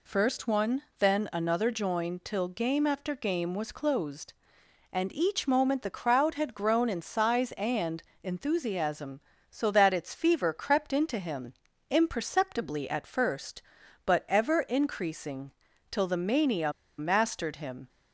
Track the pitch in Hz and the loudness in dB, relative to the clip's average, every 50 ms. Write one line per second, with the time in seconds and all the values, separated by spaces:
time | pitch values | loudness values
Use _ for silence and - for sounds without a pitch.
0 | _ - - 196 208 233 - - - - 214 208 214 220 254 277 - _ _ _ | _ -2 0 2 2 2 0 -2 -4 0 0 0 2 0 -2 -4 -6 _ _ _
1 | 202 196 196 202 214 - - 170 165 165 170 175 214 240 240 233 208 190 180 175 | 2 4 4 2 -2 -2 -2 -2 0 0 0 2 2 0 0 0 -2 0 0 0
2 | 170 170 175 180 _ - 214 196 180 180 180 - 233 247 277 294 294 302 285 277 | -2 -4 -6 -8 _ -4 -2 -2 -2 -2 -2 -4 -2 0 2 2 2 0 0 -2
3 | _ - 285 - - 202 185 175 170 175 180 196 220 - - - - 302 285 220 | _ -8 -6 -4 -2 -2 0 0 0 -2 -2 -4 -6 -8 -8 -2 0 0 2 0
4 | 160 147 139 147 - - _ _ _ _ _ _ _ _ _ _ _ _ - 185 | -2 -4 -6 -10 -14 -16 _ _ _ _ _ _ _ _ _ _ _ _ -4 -4
5 | 190 190 - - 330 392 403 - - - 254 262 262 262 277 262 - 196 - - | -4 -2 -2 0 0 0 0 0 0 2 2 4 4 2 2 0 -2 -6 -8 -2
6 | - 240 240 269 294 320 - 277 302 254 226 - 202 214 226 233 247 240 196 170 | 2 4 4 4 4 2 0 -2 -4 -4 -4 -2 0 2 2 2 2 0 -2 -4
7 | - - - 226 214 226 240 247 254 247 - - 202 233 254 220 175 165 165 160 | -6 -6 -2 0 2 2 2 2 0 -2 -4 -6 -2 -2 0 0 0 -2 -4 -6
8 | - _ _ _ - 190 180 175 - 285 320 349 269 226 190 180 156 151 151 - | -10 _ _ _ -6 -6 -6 -4 -2 -2 -2 0 0 -2 -2 0 0 -2 -2 -4
9 | 147 139 135 139 _ _ _ _ _ _ - - - 208 202 208 196 196 190 175 | -8 -10 -10 -14 _ _ _ _ _ _ -6 -2 -2 4 6 6 6 6 4 2
10 | - - - - - 330 349 269 185 165 156 - - - 285 302 - - 269 285 | -4 -6 -8 0 2 2 2 4 2 -2 -2 -2 0 2 2 2 2 0 0 0
11 | 311 320 - 196 175 170 147 131 123 120 - _ _ _ _ _ _ _ 233 320 | 0 0 -2 -4 -4 -4 -6 -6 -6 -10 -14 _ _ _ _ _ _ _ 2 2
12 | 330 330 - 240 - - - 370 392 - - 247 190 143 147 151 139 - - 151 | 2 2 0 -6 -6 0 0 0 0 0 -2 -6 -6 -4 -4 -4 -4 -4 -4 -6
13 | - - - 262 254 202 139 139 - - - - _ _ - - - - - _ | -6 -4 -2 0 0 0 0 -2 -8 -14 -16 -16 _ _ -20 -20 -20 -20 -20 _
14 | _ - 180 - - - 190 208 226 262 320 339 - - 240 277 294 285 - - | _ 2 2 2 2 2 2 2 2 4 0 0 0 0 0 0 0 0 -2 -4
15 | 190 160 151 - - 151 135 135 139 139 _ _ _ _ _ _ _ _ - 220 | -6 -6 -6 -8 -10 -8 -8 -8 -10 -12 _ _ _ _ _ _ _ _ -2 -2
16 | 190 175 180 175 175 196 240 294 311 277 220 170 156 147 147 _ _ _ _ - | 0 0 0 -2 0 0 2 2 2 2 2 0 0 -2 -4 _ _ _ _ -6
17 | 151 165 185 214 226 220 - - 170 156 143 143 156 135 123 127 127 - _ _ | -2 2 2 2 2 0 -2 -6 -6 -6 -6 -6 -8 -8 -8 -10 -14 -18 _ _
18 | _ _ | _ _